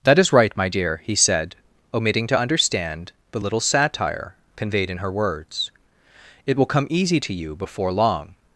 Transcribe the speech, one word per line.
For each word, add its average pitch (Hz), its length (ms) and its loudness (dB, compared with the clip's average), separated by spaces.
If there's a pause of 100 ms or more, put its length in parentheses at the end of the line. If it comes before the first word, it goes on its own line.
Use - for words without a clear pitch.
"That 143 160 6
is 190 140 2
right, 117 240 4
my 95 100 0
dear," 87 380 -2
he 107 100 -4
said, 87 400 0 (380)
omitting 113 340 -2
to 135 120 2
understand 92 720 -2 (200)
the 113 80 -6
little 104 220 -2
satire 139 760 -2 (200)
conveyed 101 340 -2
in 90 80 -8
her 95 140 -6
words. 92 580 -4 (760)
"It 135 100 2
will 135 100 8
come 143 240 2
easy 175 300 2
to - 140 -4
you 80 220 -8
before 92 360 -4
long. 92 440 0 (200)